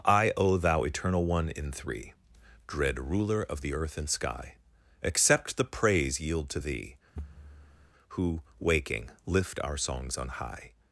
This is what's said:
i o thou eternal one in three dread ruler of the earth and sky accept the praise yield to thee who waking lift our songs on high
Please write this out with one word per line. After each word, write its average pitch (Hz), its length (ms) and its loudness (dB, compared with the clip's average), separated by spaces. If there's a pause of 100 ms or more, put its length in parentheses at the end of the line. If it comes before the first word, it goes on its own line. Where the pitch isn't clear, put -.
i 104 320 6
o 95 220 4
thou 82 260 2
eternal 87 440 0
one 85 220 2
in 73 220 -6
three - 420 -10 (520)
dread 67 320 0
ruler 101 460 0
of 73 180 -6
the 69 140 -2
earth 78 240 -4
and 76 100 -6
sky - 460 -4 (480)
accept - 540 4
the 131 80 2
praise 85 540 2
yield 78 300 -2
to - 100 -4
thee 64 380 -6 (1120)
who 85 320 -2 (180)
waking 67 520 0 (140)
lift 90 360 0
our 73 160 -4
songs 65 400 -4
on 64 100 -6
high - 460 -10 (180)